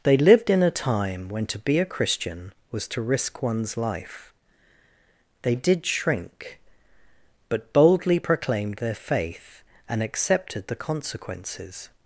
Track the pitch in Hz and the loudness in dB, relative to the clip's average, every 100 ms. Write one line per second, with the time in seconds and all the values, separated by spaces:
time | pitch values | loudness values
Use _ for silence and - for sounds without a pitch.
0 | 147 139 156 226 - 190 180 - 135 107 | 4 6 8 8 6 4 4 2 -2 0
1 | 98 92 92 107 110 107 143 151 180 - | 0 -4 -6 -6 -6 -4 0 0 0 -2
2 | 110 - 90 85 90 _ _ 110 - - | -2 -2 -6 -8 -14 _ _ -10 -6 -6
3 | 113 131 - - 123 113 110 - 113 87 | -2 -2 -2 -4 -4 -2 -4 -4 -4 -6
4 | 90 - - _ _ _ _ _ _ _ | -10 -18 -20 _ _ _ _ _ _ _
5 | _ _ _ _ 127 120 180 180 - - | _ _ _ _ -4 0 0 0 0 -2
6 | - 113 90 _ - - - _ _ - | -2 -2 -6 _ -20 -20 -20 _ _ -20
7 | - - _ _ _ 110 - 143 160 180 | -20 -20 _ _ _ -6 2 6 8 6
8 | 185 175 - 160 - 107 104 104 117 - | 2 0 2 -2 0 -2 -2 -4 -6 -6
9 | - 131 82 - - - _ - - 113 | -4 -2 -2 -8 -20 -20 _ -20 -6 -4
10 | 110 - - 113 - 104 - 120 - 156 | -4 -4 0 0 -2 -12 -8 -8 -4 -6
11 | - - - 92 92 - 90 - - _ | -6 -10 -10 -12 -12 -12 -14 -14 -18 _